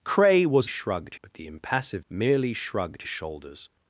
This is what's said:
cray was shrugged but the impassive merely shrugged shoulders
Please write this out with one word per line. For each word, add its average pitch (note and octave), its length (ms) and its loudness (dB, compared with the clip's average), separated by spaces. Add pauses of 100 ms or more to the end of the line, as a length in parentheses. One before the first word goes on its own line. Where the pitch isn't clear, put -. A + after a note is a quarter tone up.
cray F#3+ 440 6
was C#3 220 4
shrugged F2 540 -6
but - 140 -20
the D#2+ 120 -14
impassive F2 640 -4
merely B2 460 0
shrugged F2+ 520 -6
shoulders D2 640 -10 (180)